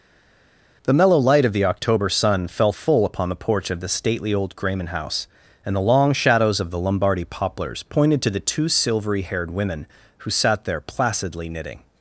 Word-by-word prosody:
The 130 - +2
mellow 180 +2 +6
light 140 +1 +5
of 120 - +2
the 100 -1 +1
October 110 -2 0
sun 95 -2 +1
fell 105 +2 +1
full 150 +2 +1
upon 90 -2 -3
the 90 - -7
porch 100 -4 -2
of 90 - -5
the 90 - -8
stately 105 0 -1
old 100 -3 -3
Grayman 95 -3 -4
house, 80 -4 -4 0.4
and 100 - -4
the 95 - 0
long 140 +8 +4
shadows 115 -7 +3
of 85 -3 -5
the 90 - -5
Lombardy 95 -1 0
poplars - - -6
pointed 150 -2 +2
to 115 - 0
the 100 - -4
two 155 +1 -1
silvery 105 -9 +1
haired 85 -2 -5
women 95 -5 -5 0.3
who - - -9
sat - - +2
there - - -4
placidly 85 -3 -3
knitting. 80 -1 -10
100 Hz, 190 wpm, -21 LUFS, 90-115 Hz, 0.4 s, mellow